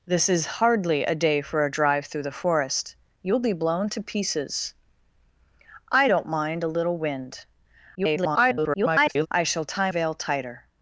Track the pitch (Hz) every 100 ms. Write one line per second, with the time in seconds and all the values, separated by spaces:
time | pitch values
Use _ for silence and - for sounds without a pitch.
0 | - 175 - 175 151 - 233 226 175 147
1 | - 156 160 147 143 156 147 139 147 143
2 | 139 151 139 - 180 160 135 - - -
3 | _ _ 185 247 240 170 160 170 208 220
4 | 202 208 196 156 135 - - _ _ _
5 | _ _ _ _ _ _ - - _ 262
6 | 277 180 - 156 151 165 165 165 170 175
7 | 156 135 127 - - _ _ - - -
8 | 185 151 170 151 254 156 156 147 202 160
9 | 294 147 156 175 165 170 156 - 190 170
10 | 160 156 - 143 123 123 _ _